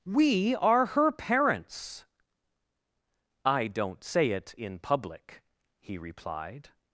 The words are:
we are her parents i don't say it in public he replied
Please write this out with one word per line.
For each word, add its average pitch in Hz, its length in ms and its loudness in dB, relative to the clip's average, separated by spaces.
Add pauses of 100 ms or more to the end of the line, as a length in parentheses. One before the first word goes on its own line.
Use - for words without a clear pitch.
we 233 500 4
are 233 320 4
her 302 240 4
parents - 920 -2 (1400)
i 131 220 2
don't 101 360 -4
say 156 280 0
it 95 240 -6
in 98 220 -10
public 95 640 -6 (380)
he 98 180 -10
replied 85 720 -10 (240)